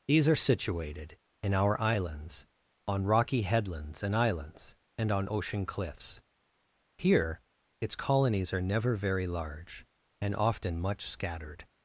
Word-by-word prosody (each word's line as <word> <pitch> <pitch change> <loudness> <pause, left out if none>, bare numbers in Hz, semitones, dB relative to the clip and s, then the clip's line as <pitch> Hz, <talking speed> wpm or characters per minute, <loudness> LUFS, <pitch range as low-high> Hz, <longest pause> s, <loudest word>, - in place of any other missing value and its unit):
These 150 +1 +6
are 160 - +7
situated, 80 - +2 0.3
in 100 - 0
our 100 +2 +3
islands, 90 -8 -2 0.4
on 100 -1 0
rocky 115 +4 +3
headlands 90 -8 -2
and 100 0 -1
islands, 85 -9 -1 0.2
and 110 -1 -1
on 100 -1 +1
ocean 105 -1 -2
cliffs. - - -3 0.8
Here 80 -1 +3 0.4
its - - -1
colonies 125 -9 +2
are 90 -1 0
never 115 +6 +1
very 95 -3 -1
large, 85 -1 -7 0.3
and 100 0 -2
often 100 -6 0
much 100 +3 -2
scattered. 80 -3 -3
100 Hz, 130 wpm, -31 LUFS, 85-110 Hz, 0.8 s, are